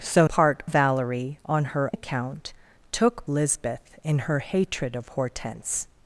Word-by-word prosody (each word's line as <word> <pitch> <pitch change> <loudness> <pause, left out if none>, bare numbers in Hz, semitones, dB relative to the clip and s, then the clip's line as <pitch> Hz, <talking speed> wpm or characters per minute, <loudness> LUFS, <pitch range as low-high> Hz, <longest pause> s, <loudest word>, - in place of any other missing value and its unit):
So 170 -3 +6
part 155 -2 +4
Valerie, 130 -3 +1
on 155 0 +2
her 140 0 -1
account, 130 +4 -6 0.4
took 235 -3 +2
Lisbeth 145 -5 0 0.2
in 150 -2 +2
her 145 0 0
hatred 140 -9 -2
of 120 -1 -7
Hortense. 130 -2 -3
145 Hz, 130 wpm, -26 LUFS, 130-155 Hz, 0.4 s, So